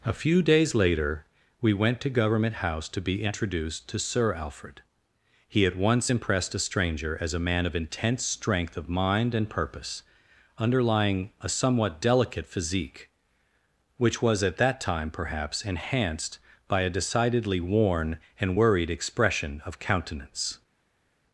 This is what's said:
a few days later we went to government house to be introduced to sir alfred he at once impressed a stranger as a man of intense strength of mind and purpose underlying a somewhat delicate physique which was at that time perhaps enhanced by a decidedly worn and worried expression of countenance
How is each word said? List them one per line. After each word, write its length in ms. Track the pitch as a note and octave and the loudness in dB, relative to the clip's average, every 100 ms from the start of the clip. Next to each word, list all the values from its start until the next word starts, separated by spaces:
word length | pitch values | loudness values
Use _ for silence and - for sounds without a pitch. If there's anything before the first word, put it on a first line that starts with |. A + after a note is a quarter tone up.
a 100 | A2 | -4
few 280 | - D3+ F3+ | -2 2 2
days 320 | D#3 D#3 D#3 | 6 4 4
later 540 | A#2 F#2 D#2 D2+ D2+ _ _ _ _ | 4 4 2 0 -4 _ _ _ _
we 120 | A2+ | 2
went 280 | G2 A2 B2 | 4 2 2
to 80 | C#3 | -2
government 460 | A#2 G#2+ A2 A2 | 0 2 2 0
house 340 | A2 F2+ D#2 - | -2 -4 -4 -6
to 120 | - | -6
be 200 | F2+ F2+ | -4 -2
introduced 680 | G#2 - G#2 E2+ D#2+ - - | -2 -4 -4 -4 -6 -8 -10
to 100 | G#2+ | -8
sir 340 | - B2 A2+ | -4 -2 -2
alfred 480 | E2 D2+ - - - _ _ _ _ _ _ _ | -2 -8 -12 -20 -20 _ _ _ _ _ _ _
he 160 | G#2+ | 4
at 140 | F#2 F2+ | 4 4
once 320 | G2+ A#2+ - | 2 2 2
impressed 480 | A#2+ - F#2+ - | -2 2 0 0
a 100 | G2+ | -4
stranger 520 | - G#2+ F2 D2+ D#2 D#2+ | -2 0 0 -2 -4 -4
as 140 | E2+ | -4
a 120 | F2 | -2
man 200 | F2 F2 | 0 0
of 100 | F2 | 0
intense 480 | E2 D#2+ - A2+ B2+ | -2 -6 -2 -2 -2
strength 540 | - - - F#2 E2+ - | -4 -4 -2 0 -2 -8
of 100 | D#2+ | -4
mind 480 | F2+ F#2+ G2+ A#2+ | 0 2 2 2
and 140 | A2+ G#2+ | 0 -2
purpose 540 | - D2+ C#2+ - - _ _ _ _ _ - | -4 -4 -6 -12 -14 _ _ _ _ _ -4
underlying 760 | A2+ B2+ A#2+ A2 G#2 F#2+ F#2+ _ | 0 2 4 4 4 2 -2 _
a 80 | - | -6
somewhat 500 | - C3 B2 G#2 D#2+ | 0 2 2 0 0
delicate 480 | A#2 B2+ A#2 - - | 2 4 2 -4 -6
physique 600 | G2+ D#2+ F#2+ D#2 - - _ _ _ _ _ _ _ _ - | -6 -2 -2 -4 -12 -20 _ _ _ _ _ _ _ _ 0
which 240 | A#2 - | 0 2
was 200 | A#2 G#2 | 2 2
at 140 | F#2+ | 0
that 240 | - B2+ B2+ | 2 0 2
time 320 | - E2 D#2 | -4 -2 -4
perhaps 540 | - D#2+ D#2 D2 - | -6 -6 -4 -6 -6
enhanced 760 | G#2+ F2+ - C3 F#2+ D#2+ - - _ _ _ | -6 -6 -2 -2 -2 -4 -10 -12 _ _ _
by 140 | G2 | 0
a 120 | F#2 | 0
decidedly 640 | F2+ - A#2+ A#2+ A#2+ G#2+ F#2 | -2 0 2 2 2 0 -2
worn 600 | E2+ G#2+ G#2 E2+ D#2+ D#2+ _ - | 2 2 4 2 -2 -6 _ -4
and 180 | F#2+ | 0
worried 360 | F#2 A2+ F#2+ E2 | 4 4 4 0
expression 720 | E2+ - - G#2+ - D2+ D2 | -4 -6 0 0 0 -6 -8
of 140 | F#2+ - | -12 -10
countenance 800 | - F#2+ - D2+ C2+ - - - _ _ _ _ _ _ _ | 0 0 0 -10 -10 -8 -8 -8 _ _ _ _ _ _ _